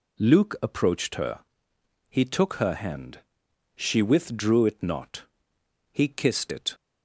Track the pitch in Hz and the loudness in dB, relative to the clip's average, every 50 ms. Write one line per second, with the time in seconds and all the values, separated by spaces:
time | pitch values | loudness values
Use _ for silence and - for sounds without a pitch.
0 | _ _ _ _ 107 113 151 196 208 - - - - 117 - - - 92 90 - | _ _ _ _ 4 6 6 6 6 2 -2 -6 -6 -6 -2 2 2 2 2 0
1 | - - - - 73 60 53 - _ _ _ _ _ _ _ _ _ _ _ _ | -4 -8 -6 -4 -4 -6 -6 -10 _ _ _ _ _ _ _ _ _ _ _ _
2 | _ _ - 135 127 127 - - 190 190 - - 113 95 82 - 107 92 73 67 | _ _ -2 -2 -2 0 0 -2 -2 -2 0 -2 -2 -2 -2 -4 -6 -8 -8 -8
3 | 64 64 - - _ _ _ _ _ _ _ _ _ _ _ - - - - 113 | -12 -14 -18 -20 _ _ _ _ _ _ _ _ _ _ _ -10 -8 -2 0 0
4 | 104 101 139 170 - - 120 104 104 107 113 120 113 107 - _ - 87 82 67 | 2 4 2 0 0 -4 -10 -4 0 2 4 4 4 2 0 _ -4 -4 -4 -6
5 | 60 _ - - - _ _ _ _ _ _ _ _ _ _ _ _ _ _ - | -8 _ -18 -20 -20 _ _ _ _ _ _ _ _ _ _ _ _ _ _ -2
6 | 147 139 _ - - 139 107 - - - 71 69 _ - - _ _ _ _ _ | -2 -2 _ -2 -2 0 0 0 -8 -8 -10 -8 _ -10 -10 _ _ _ _ _